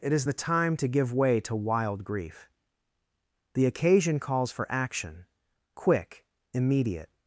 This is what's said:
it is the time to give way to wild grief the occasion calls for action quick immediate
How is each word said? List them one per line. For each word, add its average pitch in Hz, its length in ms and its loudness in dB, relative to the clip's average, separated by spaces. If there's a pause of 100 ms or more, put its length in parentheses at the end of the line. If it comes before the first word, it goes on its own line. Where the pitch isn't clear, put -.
it 139 100 -2
is 147 140 2
the 139 100 0
time 165 440 0
to 139 100 -2
give 127 260 2
way 127 280 4
to - 120 -6
wild 107 520 -2
grief 92 440 -8 (1040)
the 131 120 2
occasion 165 540 2
calls 131 320 -2
for - 180 -6
action 95 560 -8 (480)
quick - 500 0 (300)
immediate 127 560 0 (160)